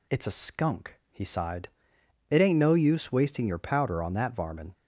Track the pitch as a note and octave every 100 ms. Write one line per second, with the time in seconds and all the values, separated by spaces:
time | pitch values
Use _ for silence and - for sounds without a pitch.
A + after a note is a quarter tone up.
0 | _ C3+ - - - - D#3 F2 - -
1 | _ - G2 G2 E2+ F2 - _ _ _
2 | _ _ _ D3+ F#3+ D#3+ D3+ E3 D3+ D#3+
3 | - B2+ C#3+ - A2+ F2 - C#3 C#3 F#2
4 | E2+ G2 B2 A#2 D#2+ D#2+ E2 -